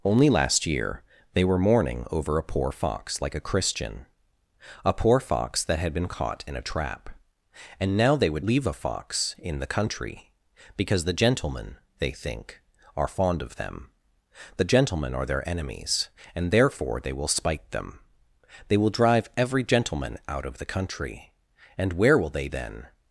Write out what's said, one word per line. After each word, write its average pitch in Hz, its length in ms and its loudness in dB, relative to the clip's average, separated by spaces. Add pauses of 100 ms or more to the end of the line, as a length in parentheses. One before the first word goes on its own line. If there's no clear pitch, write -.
Only 120 260 6
last 80 360 4
year 55 380 -2 (300)
they 92 100 4
were 92 160 4
mourning 90 520 2
over 78 260 0
a 80 60 0
poor 69 280 -2
fox - 500 -6
like 73 140 -4
a 78 120 -6
Christian, - 600 -2 (760)
a 95 100 4
poor 117 260 4
fox 60 440 -2
that 82 160 -2
had 85 140 -2
been 85 140 -2
caught - 400 -6
in 73 80 -8
a 62 60 -6
trap, - 480 -6 (720)
and 98 180 0
now 127 180 4
they 113 140 2
would 76 160 -4
leave 123 220 2
a 76 60 0
fox - 640 -6
in 76 220 -6
the 67 80 -6
country, - 640 -4 (460)
because 95 280 0
the 90 80 0
gentlemen, 78 640 0 (220)
they 65 120 -2
think, - 500 -10 (360)
are 71 100 0
fond 87 360 0
of 58 140 -12
them. 50 340 -10 (680)
The 95 80 2
gentlemen 90 500 2
are 64 100 -2
their 67 220 -2
enemies, 80 600 -4 (260)
and 87 160 -2
therefore 92 500 2
they 67 120 -6
will 67 160 -4
spite - 420 -2
them. 50 280 -8 (720)
They 104 80 4
will 107 120 4
drive 117 480 4
every 127 260 0
gentleman 78 540 0 (120)
out 69 160 -4
of 65 120 -8
the - 80 -8
country, - 680 -6 (440)
and 95 160 0
where 117 240 6
will 80 140 0
they 69 160 -4
then?" 57 400 -8 (240)